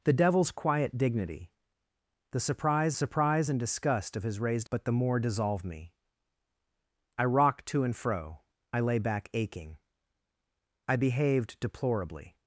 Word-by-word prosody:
The 150 - +5
Devil's 175 +3 +5
quiet 145 -5 0
dignity, 100 - -2 0.8
the 130 - -2
surprise 150 +3 +1
surprise 150 +2 +1
and 135 - +1
disgust 120 -1 -1
of 110 - -4
his 110 -3 -4
raised 115 0 -2
but 120 - -3
the 120 - 0
more 125 0 +2
dissolve 105 -5 -1
me. 85 -1 -11 1.2
I 120 - +3
rocked 135 0 +4
to 140 -3 +1
and 120 -2 -1
fro, 85 - -4 0.3
I 120 - 0
lay 120 -1 +2
back 105 -3 -3
aching. 90 -8 -5 1.1
I 130 - +4
behaved 130 -1 +1
deplorably. 105 - -4
120 Hz, 140 wpm, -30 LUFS, 105-140 Hz, 1.2 s, The